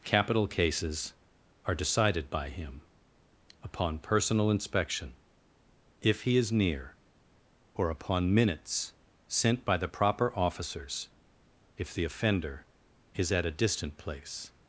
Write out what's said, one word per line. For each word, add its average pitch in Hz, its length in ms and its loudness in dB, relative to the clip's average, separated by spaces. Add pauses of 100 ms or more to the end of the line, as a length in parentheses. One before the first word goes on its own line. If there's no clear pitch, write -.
Capital 104 440 2
cases 80 640 -2 (520)
are 92 100 0
decided 85 540 0
by 71 200 -4
him, 71 320 -10 (800)
upon 80 360 -2
personal 107 500 2
inspection, - 640 0 (880)
if 107 220 2
he 123 140 4
is 113 140 2
near; 87 440 0 (800)
or 87 160 0
upon 90 440 0
minutes 104 600 0 (340)
sent 120 360 0
by 95 140 2
the 87 100 -2
proper 104 520 0
officers, - 720 -4 (680)
if - 160 -8
the 87 100 -2
offender 80 600 -2 (480)
is 90 180 -2
at 87 140 2
a 82 60 -2
distant 78 460 -2
place. - 540 -12 (160)